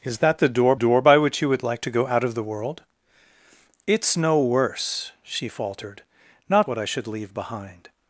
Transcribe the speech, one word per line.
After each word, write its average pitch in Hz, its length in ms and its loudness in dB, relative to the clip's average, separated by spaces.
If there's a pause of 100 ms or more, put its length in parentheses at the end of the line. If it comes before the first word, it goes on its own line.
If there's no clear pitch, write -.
Is 120 140 -8
that 160 220 2
the 143 100 4
door 123 260 4
door 120 280 4
by 143 160 8
which 147 240 0
you 147 80 0
would 135 140 0
like 117 180 -6
to 127 100 -6
go 120 160 0
out 123 160 2
of 120 120 -4
the 113 80 -4
world?' 107 400 -8 (1040)
'It's 220 300 0
no 160 240 2
worse,' - 720 -2 (100)
she - 260 -8
faltered,' 104 540 -10 (460)
not 196 200 2
what 120 120 -4
I 107 60 -4
should 110 220 -6
leave 107 280 -10
behind.' 98 560 -12 (180)